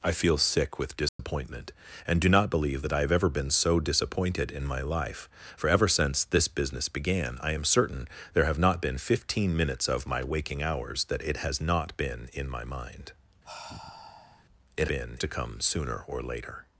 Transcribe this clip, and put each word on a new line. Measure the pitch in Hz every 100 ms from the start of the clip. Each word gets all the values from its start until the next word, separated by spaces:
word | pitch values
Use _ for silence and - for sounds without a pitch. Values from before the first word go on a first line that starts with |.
I | 87
feel | 82 87 73
sick | - - 73 -
with | 67 -
disappointment, | 73 - - 76 65 67 - - - - -
and | 85
do | 90
not | 98 104
believe | 82 73 67
that | 71
I | 71
have | 73
ever | 87 90
been | 71 69
so | - 85 85
disappointed | 76 73 - - 92 90 -
in | 73
my | 69 65
life, | 69 82 67 - - - -
for | - 76
ever | 87 101
since | - 73 71
this | - - -
business | - 67 64 -
began | - 76 92 64 64
I | 78
am | 78 78
certain | 123 117 65 60 - -
there | - 76
have | 73
not | 90 85
been | 71 65
fifteen | - 113 - - 98 82
minutes | 76 - -
of | 64 64
my | 64
waking | 65 78 73 71
hours | 78 71 - - -
that | 69
it | 76 76
has | 73 67
not | 78 85 73 -
been | 69 60 60
in | - 67
my | 62
mind. | 60 65 57 - - - _ _ - - - - - - - - - - _ _ _ -
It | 76
been | 71 58 60
to | 76
come | - 58 55
sooner | - 85 67 52 -
or | 65
later. | 60 60 - 60 -